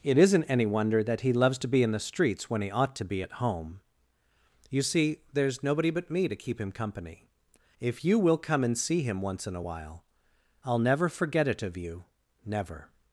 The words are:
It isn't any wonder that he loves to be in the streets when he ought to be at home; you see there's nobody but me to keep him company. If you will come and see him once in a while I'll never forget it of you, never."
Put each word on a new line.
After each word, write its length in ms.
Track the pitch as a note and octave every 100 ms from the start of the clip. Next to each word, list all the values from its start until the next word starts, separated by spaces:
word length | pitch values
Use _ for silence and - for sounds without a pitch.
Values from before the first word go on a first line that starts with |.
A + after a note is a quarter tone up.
It 140 | D3 C3
isn't 280 | F#3+ F#3+
any 200 | D3 B2+
wonder 380 | A2 G#2+ G#2+ A2
that 180 | G#2+ A2+
he 120 | B2+
loves 240 | A#2+ B2+ C3
to 80 | B2
be 160 | C3
in 80 | A#2
the 80 | G#2+
streets 500 | - - D#3 F#2+ -
when 120 | A2
he 100 | G2+
ought 240 | G#2 C3+
to 100 | -
be 160 | F#2+ G2
at 140 | F#2
home; 480 | - B2 F2 D#2+ F#2 _ _ _ _ _ _ _ _ _
you 120 | C3+
see 380 | C3+ F3 D3+ D3+ _
there's 300 | C#3+ C#3 B2+
nobody 260 | C#3+ D3+ E3
but 200 | D#3+ -
me 180 | E3+ F3
to 80 | G#2
keep 240 | - A#2
him 120 | G2
company. 560 | F#2 G#2+ F#2+ E2+ - _ _ _ _ _ _
If 260 | A#2+ A#2 D#3+
you 120 | A3
will 200 | F3 D#3+
come 260 | - D3
and 140 | A#2+ A#2
see 240 | - E3+
him 200 | B2 F#2+
once 240 | G2 F#2+ G#2
in 100 | F2+
a 60 |
while 440 | E2+ E2 D#2 E2 _ _ _ _ _ _
I'll 140 | C3 A#2+
never 300 | A#2 C#3 F3
forget 380 | - E3 D#3+ C#3+
it 160 | -
of 140 | G2+ F2
you, 280 | E2+ F2 - _ _ _
never." 460 | G2+ G#2+ F#2 D2+ - _ _